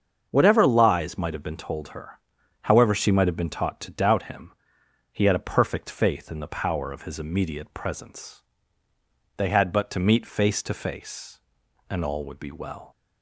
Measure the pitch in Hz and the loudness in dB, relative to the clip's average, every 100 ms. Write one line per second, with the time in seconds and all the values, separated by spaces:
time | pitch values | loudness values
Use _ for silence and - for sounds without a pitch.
0 | _ _ _ 131 180 220 170 117 113 87 | _ _ _ 4 6 6 4 6 4 4
1 | 76 - 85 78 78 80 - 78 73 - | -4 -4 -4 -4 -8 -8 -8 -8 -8 -14
2 | - - _ _ _ _ - 110 117 101 | -16 -20 _ _ _ _ 4 6 6 4
3 | - 98 92 85 85 - 78 - - - | 2 4 4 0 -6 -4 -6 -6 -16 -2
4 | 98 110 - - - _ _ _ _ _ | 2 2 -2 -16 -16 _ _ _ _ _
5 | _ - 101 101 - - 113 98 - - | _ 2 2 2 0 0 0 -2 -10 -2
6 | 104 71 - 80 76 - - 78 69 69 | -2 -2 -10 -10 -10 -6 -4 -4 -6 -10
7 | - 78 76 92 90 73 76 - 95 78 | -10 -10 -4 -2 -2 -6 -12 -8 -8 -8
8 | 110 - - - _ _ _ _ _ _ | -14 -18 -20 -20 _ _ _ _ _ _
9 | _ _ _ - 95 104 92 101 - 95 | _ _ _ -6 0 2 2 0 -2 0
10 | 92 113 - - 104 - - 104 - - | 2 2 0 0 0 0 -8 -6 -6 -8
11 | - - - - _ _ _ _ _ 92 | -14 -18 -18 -20 _ _ _ _ _ -6
12 | 78 73 69 69 73 73 71 - - _ | -4 -4 -8 -12 -14 -12 -12 -14 -18 _
13 | _ _ | _ _